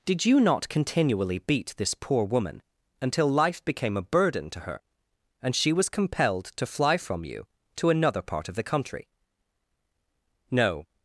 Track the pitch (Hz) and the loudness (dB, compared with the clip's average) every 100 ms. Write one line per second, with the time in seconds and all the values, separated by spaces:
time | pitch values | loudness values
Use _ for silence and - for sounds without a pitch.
0 | - 185 220 277 214 131 - 151 147 170 | -2 0 4 6 6 2 0 -2 0 2
1 | 151 101 95 92 - 135 - - 101 - | 2 2 0 -2 0 -2 -2 -6 -4 -4
2 | - 131 101 123 90 - _ _ _ _ | 0 0 2 0 -2 -8 _ _ _ _
3 | 131 - 147 143 165 175 - - 120 101 | -4 0 2 4 2 0 -6 -2 -2 -2
4 | 90 165 190 107 76 - 85 69 _ _ | 0 2 2 -2 -8 -10 -10 -12 _ _
5 | _ _ _ _ 127 127 156 170 190 - | _ _ _ _ -4 0 0 2 0 0
6 | 190 - 127 92 - - 123 - 147 175 | -2 2 0 0 -6 -6 -6 0 2 2
7 | - 85 80 52 - _ _ - 165 160 | -2 -6 -6 -10 -14 _ _ 0 2 4
8 | 160 95 - 80 80 95 - 151 127 - | 2 0 -4 -6 -4 -8 -2 -4 -4 -10
9 | - _ _ _ _ _ _ _ _ _ | -14 _ _ _ _ _ _ _ _ _
10 | _ _ _ _ _ 127 110 78 78 _ | _ _ _ _ _ 2 2 0 -10 _